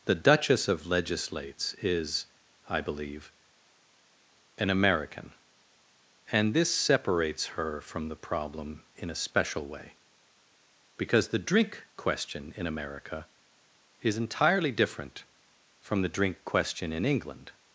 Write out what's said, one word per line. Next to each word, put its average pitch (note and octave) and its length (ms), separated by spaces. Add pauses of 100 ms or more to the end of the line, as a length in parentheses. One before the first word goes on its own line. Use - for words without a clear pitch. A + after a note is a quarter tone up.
The G2 100
Duchess C3+ 520
of E2 200
Legislates D#2+ 880
is, E2+ 500 (420)
I D#2+ 140
believe, D2+ 500 (1300)
an F#2+ 120
American, F#2+ 640 (960)
and G#2+ 220
this E3 200
separates E2+ 840
her D#2 240
from D#2 260
the D#2 80
problem D2+ 680 (120)
in E2+ 160
a D#2+ 40
special - 500
way, C#2+ 300 (1000)
because A2+ 300
the G2+ 180
drink G3 380 (140)
question - 580
in F#2 120
America D#2 600 (720)
is G#2+ 160
entirely D3+ 540
different G2+ 540 (560)
from G2 220
the F2+ 60
drink F#2+ 360
question E2+ 480
in E2+ 120
England. D2 460 (240)